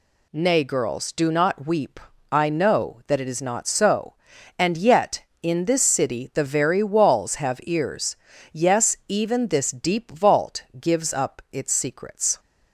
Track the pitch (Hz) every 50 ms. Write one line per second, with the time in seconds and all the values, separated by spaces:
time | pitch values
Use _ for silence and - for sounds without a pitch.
0 | _ _ _ _ _ _ - 151 170 180 170 165 139 131 135 131 117 101 69 -
1 | - - - - 165 160 160 165 175 175 - - 135 151 175 160 127 - _ -
2 | - _ _ _ _ _ 139 147 151 151 151 156 185 214 196 127 95 73 - 117
3 | _ - 147 131 131 131 127 - 135 127 120 - - - - - 214 196 147 107
4 | - - _ _ _ _ - - - - _ - 180 175 170 160 185 240 233 160
5 | 110 - - - _ _ _ _ - 165 170 175 185 190 262 262 - - - -
6 | 156 127 127 117 127 - _ 160 147 135 143 147 147 156 175 196 214 202 196 220
7 | 208 175 131 107 92 90 - - 156 127 127 - - - 170 165 139 98 69 -
8 | - - - _ _ _ - - - _ - 156 165 180 190 220 233 - - _
9 | _ - 202 208 220 208 240 247 247 196 160 143 135 - - 123 - 160 196 233
10 | _ - 135 156 196 208 170 117 76 - _ - - _ - 131 - 165 165 160
11 | 160 151 - 139 135 123 _ - _ _ - 131 131 - - - - 131 _ -
12 | - - _ - - - - - _ _ _ _ _ _